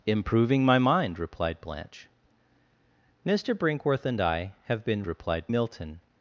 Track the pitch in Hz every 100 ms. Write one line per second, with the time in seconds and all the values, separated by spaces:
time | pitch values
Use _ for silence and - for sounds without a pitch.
0 | - 107 101 113 117 135 131 127 127 175
1 | 120 82 82 - 82 80 80 76 78 -
2 | - _ _ _ _ _ _ _ _ _
3 | _ _ 175 202 - 220 165 147 147 135
4 | 135 113 87 82 98 - - 113 113 104
5 | 95 80 - 82 - 117 117 - 80 80
6 | _ _